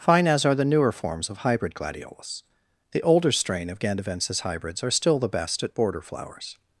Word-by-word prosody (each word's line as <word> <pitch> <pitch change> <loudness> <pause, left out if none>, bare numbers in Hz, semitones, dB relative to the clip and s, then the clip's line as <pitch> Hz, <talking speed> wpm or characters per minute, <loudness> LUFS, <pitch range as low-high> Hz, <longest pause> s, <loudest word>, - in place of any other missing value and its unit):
Fine 170 0 +6
as 150 -2 +3
are 140 - +5
the 140 0 +1
newer 145 -4 +4
forms 80 -3 -5
of 100 - -12
hybrid 120 -2 0
Gladiolus, - - -10 0.5
the - - -2
older 165 -2 +5
strain 90 -7 0
of 90 - -10
gandavensis 100 -4 -3
hybrids 85 +5 -6
are 125 - -2
still 140 +6 +3
the 120 -3 -1
best 80 -1 -3
at - - -6
border - - -1
flowers. - - -12
120 Hz, 195 wpm, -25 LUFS, 95-150 Hz, 0.5 s, Fine